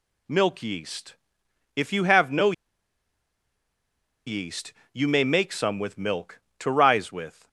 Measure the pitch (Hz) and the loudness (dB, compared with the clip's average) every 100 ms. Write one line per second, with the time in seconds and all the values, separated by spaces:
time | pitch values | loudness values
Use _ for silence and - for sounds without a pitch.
0 | _ _ - 160 190 180 113 92 78 - | _ _ -4 0 0 0 -8 -8 -10 -16
1 | - - _ _ _ _ _ - 139 202 | -16 -20 _ _ _ _ _ -6 -4 -2
2 | 185 190 139 143 208 180 _ _ _ _ | 4 4 4 0 0 -2 _ _ _ _
3 | _ _ _ _ _ _ _ _ _ _ | _ _ _ _ _ _ _ _ _ _
4 | _ _ - 107 87 - - _ _ 123 | _ _ -8 -8 -6 -10 -14 _ _ -4
5 | 147 143 131 170 190 - 107 101 101 - | 2 2 4 2 0 -2 -4 -2 -6 -4
6 | 101 90 - - _ _ 139 135 139 117 | -4 -4 -6 -20 _ _ -2 4 6 4
7 | 90 90 80 _ _ | -2 -10 -12 _ _